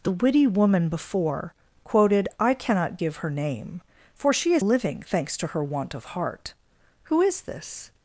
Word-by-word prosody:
The 185 Hz, -, 0 dB
witty 265 Hz, +9 st, +4 dB
woman 200 Hz, -6 st, +3 dB
before 170 Hz, 0 st, -3 dB, 0.3 s
quoted 205 Hz, -2 st, +4 dB
I 235 Hz, +4 st, +4 dB
cannot 210 Hz, -8 st, -1 dB
give 160 Hz, -4 st, -4 dB
her 165 Hz, -, -5 dB
name, 150 Hz, -, -6 dB, 0.3 s
for 285 Hz, 0 st, +2 dB
she 345 Hz, +5 st, +2 dB
is 320 Hz, -, +3 dB
living, 220 Hz, 0 st, 0 dB
thanks 165 Hz, -6 st, -2 dB
to 170 Hz, -, -3 dB
her 155 Hz, 0 st, -3 dB
want 145 Hz, -1 st, -5 dB
of -, -, -11 dB
heart" -, -, -7 dB, 0.5 s
"Who 315 Hz, +1 st, +2 dB
is 375 Hz, 0 st, +2 dB
this?" -, -, -11 dB
195 Hz, 170 wpm, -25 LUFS, 165-245 Hz, 0.5 s, witty